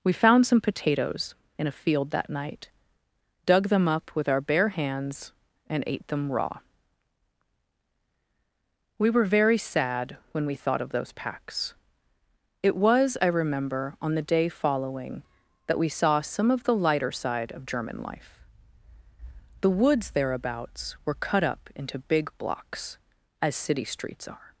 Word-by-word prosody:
We 185 - +4
found 235 +6 +8
some 240 -3 +6
potatoes 150 - -1 0.2
in 150 - 0
a 140 - -6
field 145 -4 0
that 155 - -2
night, 145 0 -8 0.7
dug 190 +3 +6
them 195 -5 +4
up 155 0 -2
with 150 -2 -1
our 135 -1 +3
bare 160 +9 +3
hands 140 -6 -5 0.4
and - - -1
ate - - -5
them 145 -2 -3
raw. - - -2 2.4
We 220 +2 +4
were 220 -4 +4
very 220 +2 +6
sad 125 -9 -2
when 150 -2 -2
we 140 - -3
thought - - -1
of - - -6
those - - -4
packs. - - -6 0.9
It 195 - +4
was, 240 +7 +5
I 185 - +5
remember, 140 -5 -1
on 155 -1 -1
the 155 -1 -2
day 165 +1 +3
following 135 -5 -3 0.5
that - - +1
we 165 0 +2
saw 150 0 +3
some 205 +9 0
of 255 -1 +2
the 240 -1 +3
lighter 150 - +2
side 120 -2 -3
of 130 - -14
German 120 -3 -5
life. - - -13 1.2
The 190 - +5
woods 235 +4 +3
thereabouts 125 -3 -3
were 150 -1 -3
cut 200 -2 +3
up 160 - -2
into 135 0 -7
big 155 +4 0
blocks, - - -7 0.4
as - - 0
city - - -1
streets - - -8
are. - - -15
155 Hz, 150 wpm, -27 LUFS, 135-195 Hz, 2.4 s, found